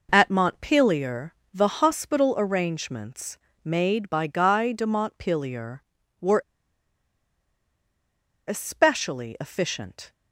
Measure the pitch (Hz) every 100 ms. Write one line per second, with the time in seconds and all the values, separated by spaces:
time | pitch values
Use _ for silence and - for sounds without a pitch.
0 | - 196 - 190 180 - - 294 247 156
1 | 131 120 151 _ _ 185 202 - 311 -
2 | - 285 269 - 202 190 175 160 - 123
3 | 104 - - - _ _ 160 165 180 220
4 | 196 156 160 175 185 208 233 226 220 214
5 | 214 _ - 160 135 123 117 127 _ _
6 | _ _ 180 208 - _ _ _ _ _
7 | _ _ _ _ _ _ _ _ _ _
8 | _ _ _ _ - 208 - - 311 -
9 | - 131 117 - - - 175 - 95 -
10 | - _ _